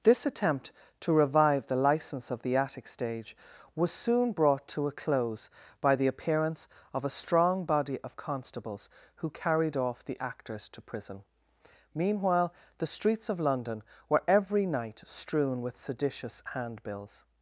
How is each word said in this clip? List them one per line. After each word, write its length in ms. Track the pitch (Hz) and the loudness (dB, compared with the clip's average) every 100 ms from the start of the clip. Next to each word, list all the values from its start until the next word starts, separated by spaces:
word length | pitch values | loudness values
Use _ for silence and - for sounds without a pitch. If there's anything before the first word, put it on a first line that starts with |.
This 220 | 220 247 | 6 6
attempt 460 | 294 - 185 135 - _ - _ | 2 0 0 0 -4 _ -20 _
to 120 | - | 2
revive 540 | 156 143 151 151 143 - | 4 6 6 6 4 0
the 80 | |
license 560 | 131 139 156 - 135 - | 2 4 2 0 -6 -4
of 100 | 120 | -4
the 160 | 131 127 | 0 0
Attic 300 | 135 - - | 0 -6 -10
Stage 500 | - 117 113 107 - - - - | -6 -4 -4 -10 -18 -20 -20 -14
was 160 | - 170 | -2 0
soon 400 | - - 240 247 | 0 2 2 2
brought 360 | 175 151 139 - | 4 4 4 -2
to 180 | - 143 | -2 -2
a 40 | |
close 600 | - - 135 120 110 - - - _ | -2 0 0 0 -4 -10 -16 -20 _
by 160 | 143 | 2
the 120 | 135 135 | 4 2
appearance 600 | - - 156 156 160 - - - | 0 -2 0 0 -4 -8 -8 -8
of 140 | 135 | -6
a 40 | 139 | -4
strong 560 | - - 170 175 185 | -4 2 4 4 0
body 340 | 156 151 139 135 | 0 0 0 -6
of 160 | - | -8
constables 760 | - - 135 - 120 110 104 - - - _ | -10 -8 -6 -6 -8 -8 -10 -10 -14 -20 _
who 120 | 160 | -8
carried 480 | - 170 160 160 139 | -4 0 2 0 0
off 260 | 123 120 | -2 -4
the 160 | - - | -10 -8
actors 500 | 127 - - 107 - | -8 -8 -10 -10 -10
to 120 | - | -16
prison. 420 | - 107 - 98 - _ _ _ - - _ | -10 -10 -10 -14 -16 _ _ _ -20 -20 _
Meanwhile 580 | 147 185 208 190 175 175 - - _ | -4 -2 0 2 2 0 -4 -20 _
the 80 | 160 | -4
streets 420 | - 214 220 - | 0 0 0 -2
of 100 | 180 | 0
London 440 | 151 131 117 110 - - _ | 0 0 -2 -8 -10 -20 _
were 160 | 151 - | 0 4
every 400 | 202 190 208 190 | 4 4 0 0
night 340 | 135 113 - - | -2 -4 -10 -12
strewn 540 | - - 156 139 127 | -8 -2 0 0 0
with 160 | 123 - | -4 -6
seditious 640 | - 123 143 - 120 - - | -8 -2 -2 -2 -8 -10 -8
handbills. 720 | 135 120 113 107 101 101 - _ _ | -6 -6 -8 -8 -8 -10 -14 _ _